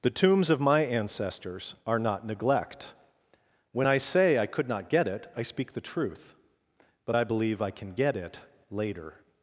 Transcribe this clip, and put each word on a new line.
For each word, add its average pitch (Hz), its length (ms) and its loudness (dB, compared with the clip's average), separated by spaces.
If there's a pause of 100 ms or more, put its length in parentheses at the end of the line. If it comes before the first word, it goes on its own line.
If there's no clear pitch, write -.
"The 127 60 2
tombs 185 400 4
of 151 100 4
my 143 220 4
ancestors 107 920 -4 (100)
are 113 140 2
not 110 260 -2
neglect. 110 680 -2 (760)
When 131 160 2
I 135 120 4
say 165 420 4
I 104 80 2
could 135 220 -4
not 101 200 -4
get 156 180 2
it 98 280 -6
I 120 80 -6
speak - 300 -6
the - 80 -8
truth. - 540 -8 (720)
But 120 120 0
I 120 100 2
believe 110 360 0
I 98 100 0
can 98 240 -12
get 131 240 0
it 87 240 -10 (300)
later." 95 540 -6 (180)